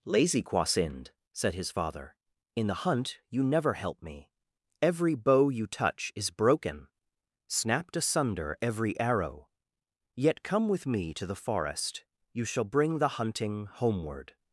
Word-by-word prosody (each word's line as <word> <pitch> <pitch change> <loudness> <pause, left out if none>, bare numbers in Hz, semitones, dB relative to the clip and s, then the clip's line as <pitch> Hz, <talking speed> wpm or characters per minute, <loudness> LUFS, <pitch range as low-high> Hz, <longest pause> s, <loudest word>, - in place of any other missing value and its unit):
"Lazy - - +4
Kwasind!" 65 -5 0 0.2
said - - -1
his - - -4
father, - - -5 0.4
"In 115 -2 0
the 100 - -3
hunt 130 -6 0
you 130 +3 0
never 155 +4 +3
help 90 -3 -7
me; 75 -3 -15 0.5
Every 170 +1 +3
bow 135 +2 +6
you 115 -5 -3
touch - - -2
is 100 -2 -1
broken, 75 -4 +2 0.6
Snapped 155 +11 +1
asunder 105 - +1
every 115 -2 -1
arrow; 115 - -1 0.7
Yet 155 +6 +2
come 210 +3 +1
with 180 -7 -1
me 95 -11 -2
to - - -6
the - - -5
forest, - - -3 0.3
You 120 0 -4
shall 110 - 0
bring 150 +9 +2
the 145 -3 +2
hunting 110 -2 -3
homeward." 95 - -3
115 Hz, 145 wpm, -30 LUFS, 95-145 Hz, 0.7 s, bow